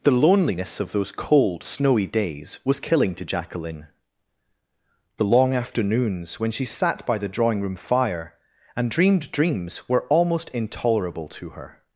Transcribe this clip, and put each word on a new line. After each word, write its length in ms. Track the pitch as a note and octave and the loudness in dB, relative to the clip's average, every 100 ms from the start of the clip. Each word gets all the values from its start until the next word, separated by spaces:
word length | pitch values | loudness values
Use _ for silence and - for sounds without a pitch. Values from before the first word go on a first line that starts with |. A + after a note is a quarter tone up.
The 80 | C#3+ | 4
loneliness 680 | B2+ D#3 G3+ D3+ F2+ F#2 - | 4 6 4 2 0 -2 -2
of 140 | F#2+ | 0
those 180 | G#2 G2 | 0 -2
cold, 520 | - - D3+ A2 F2 | -4 2 4 4 -2
snowy 440 | - - C#3 A#2 F#2+ | -2 0 2 2 0
days 520 | A2+ F#2+ D2 D2+ - | -2 -2 -4 -6 -4
was 140 | C3 C3+ | 0 0
killing 340 | - D#3+ G#2 | 2 2 2
to 100 | F2 | -2
Jacqueline. 640 | F2 F2+ E2+ F2 D#2+ D#2 D2+ _ _ _ _ _ _ _ _ _ _ _ _ - | -4 -6 -6 -8 -8 -10 -14 _ _ _ _ _ _ _ _ _ _ _ _ -4
The 80 | |
long 280 | G2+ A#2+ C3 | 2 4 2
afternoons 840 | C3 A#2+ - G2+ A#2 A#2+ F2+ F2 - | 0 -2 -2 0 0 0 -4 -6 -4
when 100 | A2+ | -2
she 160 | A2 | 0
sat 400 | B2+ - F3 - | 0 2 0 -2
by 140 | - G#2+ | -4 -2
the 100 | F#2+ | -2
drawing 320 | G#2+ A#2 G#2+ | 0 0 2
room 140 | G2 | -4
fire 580 | F#2 - B2+ B2 E2+ E2 _ _ _ _ | -6 0 0 2 -2 -8 _ _ _ _
and 140 | - A#2+ | -4 -2
dreamed 420 | D#3+ F#3+ F#3+ - | 2 4 2 0
dreams, 560 | - E3+ A2+ F2 - - | -2 0 0 -2 -4 0
were 200 | B2+ - | -2 2
almost 420 | D#3+ F3 E3+ - | 2 2 0 -2
intolerable 760 | A#2+ A2 - A#2+ A2+ F2+ E2 D2+ | -4 -6 -2 0 0 0 -6 -8
to 220 | - E2+ | -10 -10
her. 300 | D#2 C#2 - _ | -12 -14 -18 _